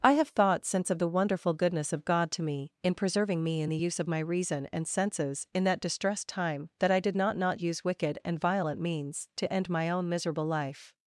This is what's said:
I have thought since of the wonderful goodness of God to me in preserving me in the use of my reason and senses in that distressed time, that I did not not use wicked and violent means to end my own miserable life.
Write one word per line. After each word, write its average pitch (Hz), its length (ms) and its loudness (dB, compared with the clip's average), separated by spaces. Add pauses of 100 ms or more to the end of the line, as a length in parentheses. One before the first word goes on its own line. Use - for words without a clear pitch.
I 262 100 8
have 294 160 4
thought 196 360 4
since 185 240 0
of 180 80 2
the 170 100 2
wonderful 180 460 2
goodness 165 400 0
of 151 120 -6
God 170 260 2
to - 100 -4
me 147 400 -4
in 180 140 2
preserving 196 480 0
me 165 180 0
in 156 100 0
the 160 80 0
use 170 240 -2
of 175 80 -2
my 160 120 0
reason 160 520 -2
and 160 160 -4
senses 165 680 -2
in 185 80 2
that 185 180 2
distressed 196 480 -2
time, 160 400 -4 (120)
that 185 100 4
I 190 80 4
did 190 160 0
not 196 200 2
not 180 260 -2
use 170 220 -2
wicked 175 400 -2
and 170 160 -4
violent 175 400 0
means 160 580 -4
to - 140 -2
end 185 200 -2
my 165 180 0
own 180 180 0
miserable 170 380 -2
life. 151 500 -4 (160)